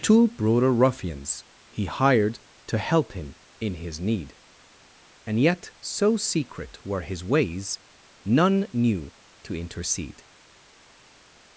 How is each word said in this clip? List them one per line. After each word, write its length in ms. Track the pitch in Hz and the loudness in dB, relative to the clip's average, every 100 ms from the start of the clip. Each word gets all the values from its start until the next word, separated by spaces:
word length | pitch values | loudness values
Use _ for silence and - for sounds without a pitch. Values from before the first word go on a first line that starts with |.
Two 280 | - 226 233 | 6 6 6
brutal 420 | 226 107 117 131 | 2 2 4 4
ruffians 720 | 117 131 123 90 71 69 - - - - | 4 4 2 -8 -6 -8 -10 -12 -20 -12
he 160 | - | -6
hired 540 | 92 - 135 123 104 117 - - - | -4 0 4 4 2 -2 -18 -20 -6
To 100 | 117 | -4
help 360 | - 165 - | 0 0 0
him 220 | 98 73 - - - | -8 -12 -14 -20 -8
in 160 | 110 | -6
his 240 | 82 85 78 | -6 -8 -4
need; 360 | 95 110 69 - - - - - - - - - - | -2 -2 -4 -16 -20 -20 -20 -20 -20 -20 -20 -16 -4
And 120 | 110 | 2
yet, 340 | 147 180 - - | 2 0 -8 -14
so 380 | - - 208 226 | -10 0 0 2
secret 680 | - 165 131 - 76 - | -2 -2 -4 -10 -14 -12
were 180 | 98 95 | -6 -6
his 220 | 76 90 | -4 -8
ways, 540 | 90 147 101 87 101 - - - - - | 0 0 0 -4 -8 -10 -12 -20 -20 -12
None 400 | 98 127 185 196 190 | 0 4 4 2 0
knew 400 | 120 120 95 71 - - - | 0 2 0 -6 -16 -20 -20
to 120 | - | -10
intercede. 680 | 82 85 - 85 - 76 - - - _ - - _ - - - - - - - | -8 -8 -8 -6 -6 -6 -12 -20 -20 _ -20 -20 _ -20 -20 -20 -20 -20 -20 -20